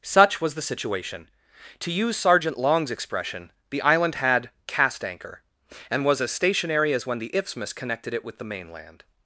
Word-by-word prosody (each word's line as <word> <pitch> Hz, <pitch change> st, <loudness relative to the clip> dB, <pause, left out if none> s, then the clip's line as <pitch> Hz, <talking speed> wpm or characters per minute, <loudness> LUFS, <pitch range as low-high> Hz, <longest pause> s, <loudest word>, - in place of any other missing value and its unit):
Such 200 Hz, -1 st, +6 dB
was 160 Hz, -2 st, -2 dB
the 155 Hz, -, -6 dB
situation. -, -, -5 dB, 0.5 s
To 170 Hz, -, -4 dB
use 220 Hz, +5 st, 0 dB
Sergeant 175 Hz, -5 st, +4 dB
Long's 145 Hz, +2 st, +2 dB
expression, 90 Hz, -6 st, -6 dB, 0.2 s
the 140 Hz, 0 st, -4 dB
island 165 Hz, +3 st, +4 dB
had 125 Hz, -2 st, +2 dB, 0.2 s
"cast -, -, +2 dB
anchor," -, -, -9 dB, 0.5 s
and 130 Hz, +3 st, 0 dB
was 140 Hz, -2 st, +3 dB
as -, -, -1 dB
stationary 160 Hz, -5 st, +2 dB
as 125 Hz, -, -2 dB
when 120 Hz, -2 st, -4 dB
the 115 Hz, +1 st, -9 dB
isthmus 195 Hz, 0 st, -3 dB
connected 115 Hz, -1 st, -6 dB
it 115 Hz, -, -4 dB
with 115 Hz, -, -12 dB
the -, -, -10 dB
mainland. 85 Hz, -7 st, -12 dB
140 Hz, 175 wpm, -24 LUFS, 120-165 Hz, 0.5 s, Such